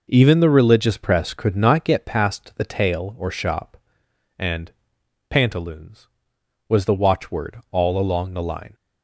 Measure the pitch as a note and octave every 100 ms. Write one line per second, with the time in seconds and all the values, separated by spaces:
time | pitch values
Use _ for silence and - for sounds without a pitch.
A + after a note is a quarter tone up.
0 | - B2+ C3+ E3 E3 C#3 A#2+ A2+ A#2 G2+
1 | - F2+ - - A2 F#2+ A2 D#3+ - D3+
2 | - A2+ G#2 - - - A2+ - G2 E2+
3 | F#2+ A#2 F#2 - F2+ D#2+ - - _ _
4 | _ _ _ - F2+ E2+ E2+ _ _ _
5 | _ _ _ D3 A#2+ F#2 E2 D#2 F2 G#2+
6 | _ _ _ _ _ _ _ G#2+ G2 F#2+
7 | G2 F#2+ - E2 C#2+ - _ F#2 F2 F#2+
8 | G2 F2 F#2 F2+ E2+ D#2+ - _ _ _